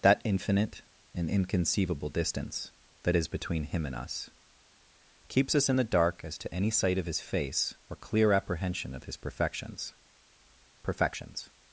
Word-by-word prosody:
That 100 +1 +8
infinite 100 0 +1 0.3
and 85 -2 -2
inconceivable 90 -4 +1
distance - - -2 0.3
that 90 - +3
is 85 -2 +3
between 80 -2 -3
him 80 0 -2
and 65 -3 -5
us, 60 +1 -6 1.0
keeps 135 +1 +3
us 140 -2 +5
in 130 - +4
the 130 - +5
dark 85 -6 +3
as - - -6
to - - -8
any 100 +4 +1
sight 95 -4 +4
of 95 - 0
his 80 -3 -1
face 70 -2 0
or - - -9
clear 110 -1 +3
apprehension 90 -7 0
of 65 - -11
his - - -7
perfections - - -4 0.9
perfections. - - -2
90 Hz, 155 wpm, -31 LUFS, 85-100 Hz, 1.0 s, That